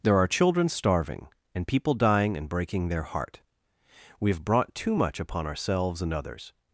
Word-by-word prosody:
There 105 -3 +6
are 95 0 +5
children 175 - +4
starving, 90 - 0 0.3
and 90 -1 -5
people 135 +3 +1
dying 105 -3 +3
and 75 -1 -8
breaking 90 +1 -2
their 85 -2 -3
heart. - - -7 0.8
We 105 -1 +2
have 85 -5 -5
brought 115 +7 +2
too 225 -1 -1
much - - 0
upon 85 -3 -5
ourselves 90 +3 -2
and 85 -3 -3
others. 75 - -9
95 Hz, 180 wpm, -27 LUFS, 85-115 Hz, 0.8 s, There